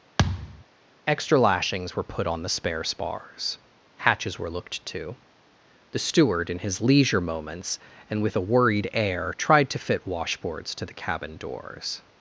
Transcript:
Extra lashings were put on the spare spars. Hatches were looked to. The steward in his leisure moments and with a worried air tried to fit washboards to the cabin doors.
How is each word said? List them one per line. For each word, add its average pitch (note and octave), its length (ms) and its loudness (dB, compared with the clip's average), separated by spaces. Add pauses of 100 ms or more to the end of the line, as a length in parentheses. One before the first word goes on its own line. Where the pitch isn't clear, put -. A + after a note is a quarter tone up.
(1080)
Extra D3 320 4
lashings F#2 560 2
were - 80 -2
put - 240 -2
on E2 160 -2
the F#2 60 -6
spare E2 340 -2
spars. - 760 -6 (400)
Hatches G#2+ 400 2
were E2+ 140 -6
looked - 340 -8
to. D#2+ 300 -8 (760)
The - 100 -2
steward F#2+ 480 2
in F2 120 -4
his F#2+ 200 -4
leisure B2 420 6
moments E2 580 -6 (280)
and G#2+ 140 -2
with G#2+ 140 0
a G2+ 60 2
worried G#2+ 520 4
air F2+ 420 -2
tried D3 340 4
to - 100 -4
fit - 260 -2
washboards E2 720 -6
to G2 100 -6
the - 80 -16
cabin D#2 440 -6
doors. - 680 -10 (160)